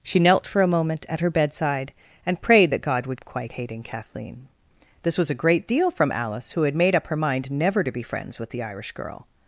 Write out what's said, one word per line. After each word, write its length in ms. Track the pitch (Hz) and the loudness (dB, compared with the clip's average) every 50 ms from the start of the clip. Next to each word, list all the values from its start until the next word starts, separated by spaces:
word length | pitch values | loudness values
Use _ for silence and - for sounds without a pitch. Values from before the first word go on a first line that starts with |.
| _ | _
She 160 | - - 185 | 0 2 4
knelt 280 | 170 175 185 - - | 6 6 6 4 2
for 160 | - - 202 190 | 0 2 2 4
a 100 | 180 175 | 4 4
moment 320 | 170 160 160 160 156 - | 2 2 0 -2 -4 -6
at 120 | - 160 160 | -6 -4 -2
her 100 | 170 175 | -2 0
bedside 600 | 160 165 151 147 - - 165 147 143 135 135 139 _ _ _ _ _ _ _ | 2 2 0 0 0 -2 -2 -2 -2 -2 -6 -10 _ _ _ _ _ _ _
and 160 | 175 180 - | -4 -4 -2
prayed 300 | - - 233 214 185 151 | 4 6 8 8 8 6
that 120 | - - | 2 -2
God 240 | - 151 131 123 123 | 0 0 -2 -2 -2
would 160 | 131 131 - | -4 -8 -8
quite 340 | - - - 123 120 117 - | -10 -10 -8 -8 -8 -8 -8
hating 300 | - 123 120 113 113 113 | -8 -8 -8 -8 -12 -10
Kathleen. 640 | - - 113 - _ _ - 110 - 120 123 131 - _ _ _ _ _ _ _ _ _ _ | -10 -10 -10 -10 _ _ -10 -10 -10 -14 -16 -18 -20 _ _ _ _ _ _ _ _ _ _
This 160 | - 170 156 - | -2 0 0 0
was 120 | 170 151 | 0 0
a 100 | 143 123 | -2 0
great 280 | - 165 170 165 - - | 2 2 2 2 2 0
deal 220 | 233 285 370 359 | 0 2 2 0
from 220 | - - 160 139 | 2 0 0 0
Alice, 400 | - 107 120 110 104 117 - - | 0 -4 -4 -4 -6 -6 -6 -4
who 100 | - 170 | -2 0
had 140 | 156 143 143 | 0 0 2
made 200 | 160 175 190 185 | 2 2 4 2
up 120 | 165 - - | 0 0 -2
her 80 | 160 | -4
mind 340 | 151 156 147 131 131 127 131 | -2 0 0 0 -2 -4 -4
never 340 | 139 143 156 190 196 214 160 | -2 0 0 2 2 0 -2
to 80 | 135 | -2
be 100 | 107 123 | -4 -6
friends 360 | 113 - - 104 98 - 120 - | -8 -6 -8 -8 -8 -10 -10 -10
with 120 | 113 - | -10 -8
the 120 | - 120 | -6 -8
Irish 300 | 117 110 101 98 101 - | -8 -8 -10 -10 -12 -12
girl. 360 | - - - 80 - - - _ _ _ _ | -10 -10 -10 -10 -10 -14 -18 _ _ _ _